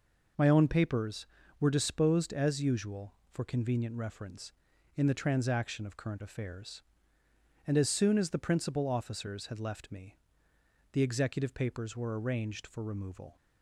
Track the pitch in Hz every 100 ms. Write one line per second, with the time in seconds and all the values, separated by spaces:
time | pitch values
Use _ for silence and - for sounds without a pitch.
0 | _ _ _ - 147 151 151 165 165 120
1 | 110 104 - _ - _ 147 143 - -
2 | 156 170 - 143 147 139 143 117 104 98
3 | 101 _ _ - 123 123 117 120 117 117
4 | 110 - 98 95 - _ _ _ _ -
5 | 143 131 151 135 120 120 113 - 104 -
6 | 110 104 104 - 98 90 101 - _ _
7 | _ _ _ _ _ _ - 147 139 -
8 | 202 214 180 - - 170 - 143 139 123
9 | - 107 104 101 - 110 110 104 - 98
10 | 95 _ _ _ _ _ _ _ _ 139
11 | 131 120 131 - 139 - 127 - 113 120
12 | 117 110 120 123 110 101 - - 110 104
13 | 95 92 95 _ _ _